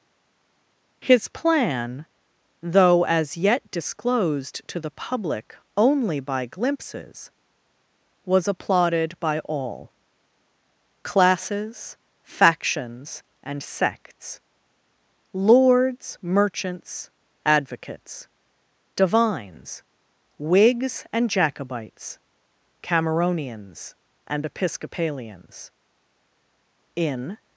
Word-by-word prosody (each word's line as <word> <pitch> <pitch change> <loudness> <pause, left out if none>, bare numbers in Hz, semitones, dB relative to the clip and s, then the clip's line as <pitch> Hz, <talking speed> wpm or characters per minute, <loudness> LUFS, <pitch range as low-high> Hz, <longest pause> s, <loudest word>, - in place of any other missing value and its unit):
His 250 -5 +5
plan, 145 - -1 0.6
though 175 0 +5
as 160 -3 0
yet 205 +9 +1
disclosed 170 - -2
to 175 - -5
the 155 -2 -8
public 195 - -6 0.2
only 225 - +3
by 130 -1 -3
glimpses, 245 - -6 1.0
was 185 -1 +2
applauded 170 -4 0
by 155 -2 -1
all 140 -6 -7 1.1
classes, 190 +4 +1 0.3
factions 135 -4 +1 0.2
and 140 +1 -7
sects, - - -5 0.9
lords, 250 +5 +4
merchants, 185 -1 -2 0.3
advocates, 150 -2 -1 0.7
divines, 190 - 0 0.6
Whigs 225 - +3
and 235 +1 +1
Jacobites, 135 - -3 0.7
Cameronians 160 - -2 0.3
and 150 +1 -4
Episcopalians. 145 - -6 1.3
In 155 - -4
175 Hz, 65 wpm, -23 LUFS, 145-205 Hz, 1.3 s, His